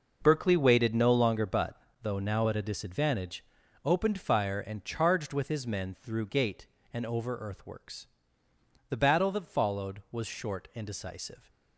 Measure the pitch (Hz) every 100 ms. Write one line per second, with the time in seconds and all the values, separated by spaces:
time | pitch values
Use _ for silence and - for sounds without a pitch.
0 | _ _ 147 156 185 175 135 120 117 113
1 | 120 123 117 110 104 107 87 - _ _
2 | 107 98 98 110 113 104 104 104 95 90
3 | 151 113 90 - _ _ _ _ 139 175
4 | 220 190 - 113 101 101 101 107 - -
5 | 165 185 147 139 135 151 123 101 92 92
6 | - 110 107 139 117 90 - _ _ 120
7 | 117 117 117 120 107 95 - 92 - -
8 | - _ _ _ _ _ _ _ _ 120
9 | 139 160 196 196 170 - 107 101 98 101
10 | _ 117 113 - 110 92 - 117 104 98
11 | 92 90 - - _ _ _